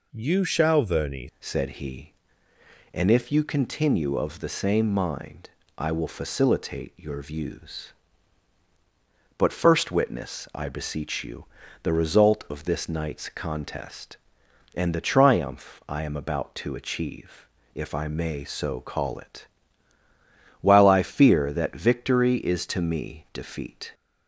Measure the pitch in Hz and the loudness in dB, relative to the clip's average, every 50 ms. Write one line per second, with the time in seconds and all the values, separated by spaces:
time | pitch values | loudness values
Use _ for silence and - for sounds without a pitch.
0 | _ _ - 110 110 139 180 196 190 - - - 156 160 160 156 120 92 85 78 | _ _ -12 -6 0 0 2 2 2 0 2 4 4 6 6 4 4 4 2 2
1 | 76 71 69 65 62 - _ _ - - - 78 69 67 65 - 71 67 64 67 | 2 0 -4 -6 -10 -12 _ _ -14 -4 -2 -2 -2 -2 -6 -8 -8 -8 -8 -10
2 | 71 - _ _ _ _ _ _ _ _ _ _ _ - - - _ _ - - | -14 -18 _ _ _ _ _ _ _ _ _ _ _ -20 -20 -20 _ _ -4 0
3 | 90 95 113 123 - - 147 151 147 - - 143 127 - - - 151 151 123 87 | 4 4 4 4 2 0 0 0 0 0 -2 -2 -2 -2 -2 0 0 2 2 2
4 | 76 69 69 62 71 76 - - - 76 - - - 98 104 110 113 107 101 98 | 0 0 -2 -2 -2 -4 -6 -8 -8 -8 -6 -2 -2 2 2 2 2 2 0 0
5 | 92 85 73 65 - - - 85 - - _ _ _ _ _ - - 80 82 82 | 0 0 -2 -6 -10 -14 -18 -20 -20 -20 _ _ _ _ _ -4 -2 -2 0 -2
6 | 80 76 - - 80 - - - 135 131 98 - - - 73 67 65 - _ - | -2 -4 -6 -10 -8 -8 0 2 4 4 4 2 0 -8 -8 -8 -10 -10 _ -14
7 | - 76 71 71 71 73 78 80 78 64 50 - - - - - - - _ _ | -10 -8 -8 -8 -8 -8 -6 -6 -6 -6 -8 -12 -16 -16 -16 -16 -16 -18 _ _
8 | _ _ _ _ _ _ _ _ _ _ _ _ _ _ _ _ _ _ _ _ | _ _ _ _ _ _ _ _ _ _ _ _ _ _ _ _ _ _ _ _
9 | _ _ _ _ _ _ _ - 95 85 - - - 82 - - - - 87 85 | _ _ _ _ _ _ _ 2 2 2 2 4 4 4 4 4 0 0 0 0
10 | 76 - 57 60 55 - - - - - - - 76 76 71 73 - - - 80 | 0 0 -4 -10 -10 -10 -12 -14 -14 -12 -10 -8 -8 -6 -6 -8 -8 -6 -6 -6
11 | 76 - - - - 58 58 62 - - - - - - - - - - 82 82 | -6 -6 -8 -8 -8 -10 -12 -12 -14 -20 -20 -20 -20 -20 -20 -6 -2 0 2 2
12 | 82 80 80 104 104 107 107 - - - 73 78 - - 85 - - - 82 78 | 0 4 6 8 8 8 6 2 -2 -10 -10 -6 -2 -2 -2 -2 -2 -4 -4 -4
13 | 78 76 - - - - _ - - 87 78 78 76 - - - - - - - | -4 -4 -6 -8 -12 -12 _ -8 -6 -4 -4 -4 -6 -8 -10 -12 -12 -12 -16 -18
14 | - _ - _ _ _ _ _ _ _ _ _ _ _ - - 90 87 80 82 | -18 _ -20 _ _ _ _ _ _ _ _ _ _ _ -4 -2 -2 0 0 -2
15 | - - - 131 135 139 120 87 73 65 67 - - - - - _ - 78 76 | -2 2 4 6 6 6 6 2 0 -4 -8 -12 -16 -20 -20 -20 _ -8 -6 -6
16 | 78 76 73 73 73 78 76 71 - - _ - - - 65 - - - - - | -4 -4 -6 -6 -4 -4 -4 -4 -4 -6 _ -10 -8 -6 -8 -8 -8 -10 -6 -4
17 | 82 73 - - - - - - - _ _ _ _ _ _ 73 76 - - 73 | -6 -6 -6 -12 -18 -20 -20 -20 -20 _ _ _ _ _ _ -8 -8 -4 -4 -4
18 | 76 76 78 80 82 80 76 71 73 - - - - 73 65 64 - - - 78 | -4 -4 -4 -2 -2 -4 -4 -6 -8 -10 -8 -6 -4 -4 -4 -6 -10 -8 -6 -4
19 | 71 67 57 - - _ - - - _ _ _ _ _ _ _ _ _ _ _ | -4 -4 -6 -10 -14 _ -20 -20 -20 _ _ _ _ _ _ _ _ _ _ _
20 | _ _ _ _ _ _ _ _ _ - _ _ - 98 101 101 101 98 95 95 | _ _ _ _ _ _ _ _ _ -20 _ _ 4 8 8 10 10 8 8 6
21 | 92 - - - 143 127 92 76 71 71 73 82 82 - - 80 82 113 123 - | 2 -2 4 6 6 8 8 6 2 -2 -2 -2 -2 -2 -4 0 2 2 2 2
22 | _ - 127 123 123 123 127 113 - 85 90 87 - - - 98 87 82 82 78 | _ 0 2 2 4 2 0 0 0 -2 -2 -2 -2 -4 -2 -2 0 0 -2 -2
23 | 57 53 - 78 - _ _ 65 67 - - - 64 - - _ - - - _ | -4 -8 -12 -16 -20 _ _ -12 -12 -10 -10 -10 -10 -10 -12 _ -18 -18 -18 _
24 | _ _ _ _ _ | _ _ _ _ _